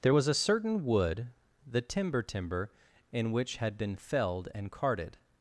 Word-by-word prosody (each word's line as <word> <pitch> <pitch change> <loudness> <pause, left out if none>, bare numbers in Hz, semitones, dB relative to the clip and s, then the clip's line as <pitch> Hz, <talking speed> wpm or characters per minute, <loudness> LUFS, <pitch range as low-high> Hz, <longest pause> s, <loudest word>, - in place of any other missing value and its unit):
There 130 +2 +7
was 145 0 +6
a - - +6
certain 215 +3 +3
wood, 110 -1 +2 0.4
the 120 -1 +1
timber 155 -2 -1
timber 95 -1 -4 0.4
in 115 -1 0
which 125 +1 0
had 110 -3 -2
been 100 -3 -3
felled 90 -2 -1
and 100 -2 -7
carted. - - -1
115 Hz, 165 wpm, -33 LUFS, 100-135 Hz, 0.4 s, There